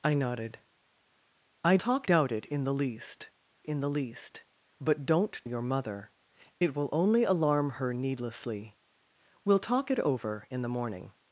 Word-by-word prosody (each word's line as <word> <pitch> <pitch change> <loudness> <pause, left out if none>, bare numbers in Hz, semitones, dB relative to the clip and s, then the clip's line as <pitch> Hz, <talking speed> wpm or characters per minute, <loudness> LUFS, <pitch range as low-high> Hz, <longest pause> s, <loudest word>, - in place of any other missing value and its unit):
I 150 - +4
nodded. 125 -5 -2 1.1
"I 185 +3 +7
talk 245 +6 +1
doubt 160 - +5
it 110 -1 -3
in 145 -1 -2
the 135 +1 0
least 135 -5 -4 0.4
in 150 -2 -3
the 140 - -1
least. 140 -5 -5 0.4
But 150 -2 +1
don't 170 +8 +2
your 120 -1 -5
mother. 110 -6 -3 0.5
It 170 -5 +2
will 145 -1 0
only 210 +9 +5
alarm 150 -6 +3
her 125 0 -3
needlessly. 120 -4 -5 0.7
We'll 200 -1 +6
talk 255 +7 0
it 265 - +2
over 110 -6 -1
in 125 -1 -3
the 120 - -3
morning." 120 -6 -5
135 Hz, 155 wpm, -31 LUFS, 120-160 Hz, 1.1 s, I